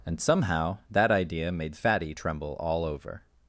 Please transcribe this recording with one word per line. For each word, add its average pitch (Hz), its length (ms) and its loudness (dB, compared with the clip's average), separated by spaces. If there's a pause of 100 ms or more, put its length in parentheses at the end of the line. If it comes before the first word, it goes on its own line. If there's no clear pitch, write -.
And 85 140 -4
somehow, 92 600 2 (100)
that 107 220 4
idea 85 400 2
made 78 240 -4
Fatty 87 400 0
tremble 76 480 -6
all 82 260 -2
over. 73 380 -8 (260)